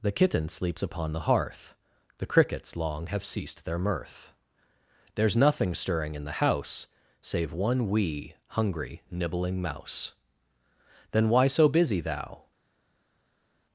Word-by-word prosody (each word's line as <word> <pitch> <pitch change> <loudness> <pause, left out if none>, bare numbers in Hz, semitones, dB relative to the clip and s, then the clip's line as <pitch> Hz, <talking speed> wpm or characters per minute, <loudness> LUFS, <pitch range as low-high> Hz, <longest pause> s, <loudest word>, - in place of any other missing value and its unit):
The 105 - +1
kitten 100 - +2
sleeps 85 +1 0
upon 80 -5 -4
the 80 0 -6
hearth, - - 0 0.4
The - - -5
crickets - - +2
long 80 -1 -4
have 100 +1 -4
ceased - - 0
their 85 - -3
mirth; 90 -6 -4 0.8
There's 110 +1 +2
nothing 135 - +4
stirring 80 -4 -1
in 75 - -8
the 75 0 -6
house - - +3 0.3
Save 80 -2 -2
one 115 +7 0
'wee', 95 -8 -1
hungry, 100 -8 -3
nibbling 90 +1 -3
mouse, 80 -6 -3 1.0
Then 110 0 +3
why 125 +3 +6
so 150 +3 +6
busy 145 - +3
thou? - - -7
90 Hz, 130 wpm, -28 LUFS, 80-110 Hz, 1.0 s, why